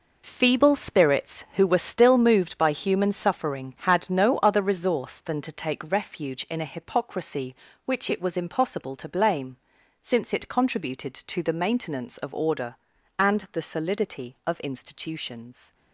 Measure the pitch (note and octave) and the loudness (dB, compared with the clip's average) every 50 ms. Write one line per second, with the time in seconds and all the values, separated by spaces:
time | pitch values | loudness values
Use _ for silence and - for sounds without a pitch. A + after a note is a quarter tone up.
0 | _ _ _ _ - - - - B3+ B3 B3+ A#3+ D4 D4 C#4+ - - - _ G3 | _ _ _ _ -20 -20 -2 2 2 4 6 6 6 6 6 4 -2 0 _ 6
1 | E3+ D3 C#3 C3 - - - - - _ - - G3 F3 F3+ E3+ - - - - | 6 6 6 2 0 -6 -12 -12 -12 _ 2 2 4 4 4 0 0 -4 4 6
2 | A#3+ B3 B3+ B3 A#3 A#3 A3+ G3+ F3 - - - E3 D#3 D3+ - - G3 F#3+ F#3+ | 6 8 8 6 6 6 6 4 2 0 -2 2 2 2 2 0 0 0 2 2
3 | G3+ G3+ G3 - - G3+ F3+ - - D3+ C#3 C3+ C3 C3 B2+ _ - F#3+ F3+ F3 | 2 0 0 2 0 0 0 0 -4 -4 -4 -4 -8 -12 -14 _ 2 2 2 2
4 | - - F#3 F#3 G3 A#3 C4+ - - G#3+ F#3+ G#3 F#3+ G3 G3 F3 E3+ F#3 E3+ C#3 | 2 0 2 4 4 4 4 4 2 4 4 4 0 0 -2 0 0 0 0 0
5 | B2+ - - - _ - D3+ D3+ C#3+ - - - - D#3+ D3 - - D3+ F3 G#3 | -4 -6 -10 -10 _ -6 -6 -4 -6 -8 -10 -6 -4 -4 -4 -6 -4 -2 -2 -2
6 | G#3 - - - D3+ C3+ C3 - - _ E3 D#3+ D#3+ C#3+ - E3+ _ - - C#3+ | -2 -6 -10 -8 -6 -6 -6 -8 -8 _ -6 -6 -6 -6 -8 -12 _ -2 -2 -2
7 | - - - F#3+ - - - D3 C3 C3 C3 _ - - _ _ _ - C4 B3 | -2 -2 -8 -6 -6 -4 -6 -6 -6 -6 -10 _ -20 -20 _ _ _ -4 -4 -2
8 | - - F3+ - E3+ F3+ - F#3 F3 E3+ - - C4 - - D#3+ - C3+ C3+ - | -2 -4 -4 -2 -4 -2 -2 -2 -6 -2 0 0 0 0 -2 -8 -8 -8 -10 -10
9 | - D3+ - F3+ G#3+ A3 F3+ C#3+ C3 C3 B2+ _ _ _ _ _ _ _ _ _ | -12 -6 0 2 2 2 2 0 -4 -8 -12 _ _ _ _ _ _ _ _ _
10 | - - B3+ A#3 - - - - - _ - B3+ B3+ B3+ - A3 D#3+ C3 C3 - | -4 0 0 0 0 0 -4 -4 -4 _ 0 2 2 2 0 -4 -4 -6 -8 -6
11 | - C3+ - - - - - F3+ D#3+ - D#3+ E3 F3 G3+ A#3+ A#3+ - - D3 B2+ | -8 -8 -8 -8 -10 -6 -6 -2 -2 -2 0 0 0 0 0 -2 -2 -4 -6 -6
12 | B2 A#2+ - - - C3+ - - D#3 D#3+ D3+ C#3 B2+ A#2+ A#2+ _ _ _ _ _ | -6 -8 -8 -8 -8 -8 -4 -2 0 0 0 -2 -4 -8 -10 _ _ _ _ _
13 | _ _ _ - G3 G3+ G#3 G#3 - - - E3 D#3 - - E3 D#3+ E3+ G3+ - | _ _ _ 0 2 2 2 0 -4 -6 -6 -6 -6 -4 -4 -4 -2 -2 -2 -2
14 | G#3+ - - - B2 B2 - _ _ E3 E3+ - - C#3+ C3+ - - - - - | -2 -4 -4 -10 -10 -12 -14 _ _ -6 -4 -4 -6 -6 -6 -6 -10 -12 -10 -10
15 | - E3 D#3+ D#3 - - B2 A#2 A#2 A#2+ B2 - - - _ _ _ _ | -8 -8 -6 -8 -8 -10 -10 -12 -14 -16 -16 -16 -16 -16 _ _ _ _